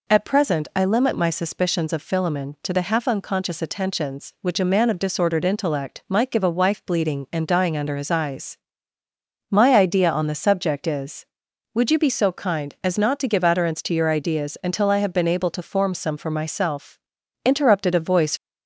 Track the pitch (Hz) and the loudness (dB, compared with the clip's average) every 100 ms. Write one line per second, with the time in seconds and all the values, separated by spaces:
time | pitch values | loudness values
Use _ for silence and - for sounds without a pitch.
0 | _ 214 - 277 285 160 151 185 190 226 | _ 2 4 0 2 0 -2 -2 0 2
1 | 262 - 170 - 165 - 180 - 160 156 | 2 2 -2 -2 -6 -2 -2 0 -2 -4
2 | - 185 180 147 139 147 - 180 175 226 | -2 -2 0 -2 -6 -8 -4 -2 0 0
3 | 247 214 - 190 190 165 160 - 190 - | 0 -2 -2 -4 -4 -6 -6 -4 -4 -4
4 | 143 139 - _ 180 170 180 196 240 185 | -6 -6 -14 _ -6 -2 2 2 2 0
5 | 190 - 170 160 180 202 180 147 135 - | -4 0 0 0 0 -2 -2 -2 -6 -12
6 | _ 190 254 220 180 170 185 208 - 170 | _ -2 0 0 0 2 0 0 -2 0
7 | 160 139 139 165 160 180 185 156 147 143 | 0 -2 -4 -4 0 2 2 0 -2 -4
8 | 139 165 151 135 - - _ _ _ _ | -2 -2 -2 -6 -14 -18 _ _ _ _
9 | _ _ _ _ _ 196 254 240 185 190 | _ _ _ _ _ 4 6 6 4 2
10 | 175 151 151 151 208 202 170 143 165 147 | 2 2 -2 0 0 2 0 -2 -4 -4
11 | 139 - - _ _ _ _ 226 240 302 | -6 -12 -20 _ _ _ _ -2 2 2
12 | 294 - 196 - 196 160 143 - 185 180 | 2 2 0 0 -4 -4 -6 -4 -2 0
13 | 214 277 247 185 175 175 170 160 - 165 | 0 0 0 2 2 2 0 -2 -2 0
14 | 160 156 156 156 147 - - 180 202 202 | 2 0 0 -2 -4 -6 -6 0 2 2
15 | 202 180 170 175 175 - - 196 196 185 | 0 0 0 0 -2 -4 -4 0 0 -2
16 | 165 151 160 156 156 - 175 147 - _ | -4 -4 -4 -4 -4 -2 -2 -2 -10 _
17 | _ _ _ _ - 277 277 202 180 170 | _ _ _ _ 0 2 4 4 4 0
18 | 160 185 156 - _ _ | 2 2 2 -4 _ _